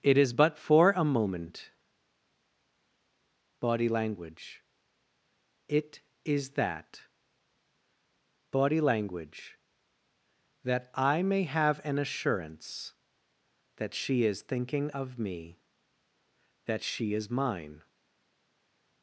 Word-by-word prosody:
It 140 -1 +6
is 140 -4 +6
but 150 +5 +5
for 165 +5 +7
a 180 -4 +1
moment; 95 - -2 1.9
body 115 -1 +1
language 105 -8 -5 1.1
it 150 +1 -1 0.2
is 140 -3 -1
that - - -3 1.5
body 140 +4 +3
language 100 - -2 1.1
that 125 0 -1
I 140 +5 +3
may 195 0 +2
have 150 -1 +2
an 145 -2 -2
assurance 90 - -3 0.8
that - - -5
she 125 -4 +1
is 100 -3 0
thinking 135 +4 -3
of 135 -3 -7
me, 85 -5 -7 1.1
that 110 -1 -3
she 110 -3 -2
is 105 -1 -3
mine. 90 - -3
125 Hz, 90 wpm, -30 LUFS, 105-145 Hz, 1.9 s, for